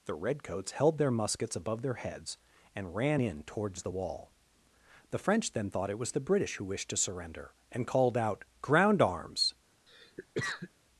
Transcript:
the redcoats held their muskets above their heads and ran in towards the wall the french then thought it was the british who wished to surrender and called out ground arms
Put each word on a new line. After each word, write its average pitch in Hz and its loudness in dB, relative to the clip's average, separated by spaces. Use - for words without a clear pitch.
the 98 -6
redcoats 95 -4
held 151 4
their 143 4
muskets 113 0
above 110 -4
their 127 -2
heads 76 -8
and 92 -6
ran 139 2
in 87 0
towards 104 -6
the 101 -4
wall 92 -6
the 127 -2
french - 2
then 101 -2
thought 95 0
it 107 -4
was 120 -4
the 147 -2
british 139 0
who 104 -4
wished 95 -6
to 107 -2
surrender 82 -6
and 117 -2
called 123 4
out 110 0
ground 175 6
arms - 2